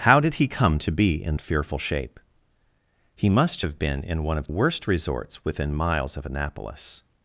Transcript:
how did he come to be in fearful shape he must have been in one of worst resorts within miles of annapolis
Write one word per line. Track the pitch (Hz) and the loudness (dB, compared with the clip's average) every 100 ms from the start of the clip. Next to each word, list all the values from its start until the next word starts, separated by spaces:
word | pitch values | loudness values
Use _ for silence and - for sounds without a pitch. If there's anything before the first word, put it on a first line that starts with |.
how | - 139 | 8 6
did | 156 | 6
he | - 135 | 0 0
come | - 107 78 | 4 4 4
to | - | 0
be | 80 104 76 | 2 2 2
in | - 76 | -2 -4
fearful | - 76 73 71 | -2 -2 -2 -6
shape | - 73 62 - _ _ _ _ _ _ _ _ _ | -4 -4 -6 -14 _ _ _ _ _ _ _ _ _
he | _ - | _ 4
must | 101 165 - | 4 4 0
have | 82 73 | -4 -2
been | 78 69 | -2 -2
in | 85 82 | -4 -4
one | 76 78 | -2 -2
of | 71 | -4
worst | 80 147 165 | -2 0 -2
resorts | - 87 - 64 50 - | -2 0 0 -6 -6 -8
within | 80 73 73 | -6 -4 -4
miles | 73 85 78 65 - | -2 -2 -2 -4 -8
of | |
annapolis | 65 67 73 52 52 - - - _ _ | -8 -6 -6 -8 -14 -10 -10 -10 _ _